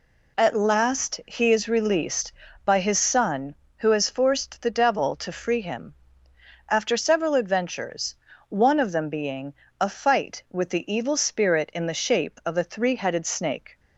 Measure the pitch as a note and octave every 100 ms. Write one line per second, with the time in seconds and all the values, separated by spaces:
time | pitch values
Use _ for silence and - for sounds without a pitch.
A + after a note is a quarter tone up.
0 | _ _ _ - A3 G#3+ G#3+ G#3+ A#3+ C4
1 | - - - - A#3 A3 G#3+ A3+ G#3+ F#3
2 | - - - - - - - G3 F#3+ G3+
3 | - B3+ G#3+ C#3 C#3 - _ _ A3 G#3+
4 | - - C4 C4+ - - A#3+ A3 A#3 G3
5 | C#3 D3 - - - A#3 F3+ B2 - -
6 | _ _ _ _ - - - G#3+ G#3+ A#3
7 | - D#4+ D#4+ C#4 G3 F#3+ F3 - A#2 -
8 | - - _ - _ G3 B3 D4+ A3+ E3
9 | D#3 D3+ C#3+ C3+ C#3 - _ _ G3+ -
10 | C#4+ B3 - - _ F3+ F3+ F3 - G#3+
11 | A#3+ D4 - - G3+ D#3+ D3+ E3+ E3 D#3+
12 | - F3 D3 - E3+ E3 E3+ - B3 B3
13 | F#3+ E3+ E3 - E3 B2+ - - _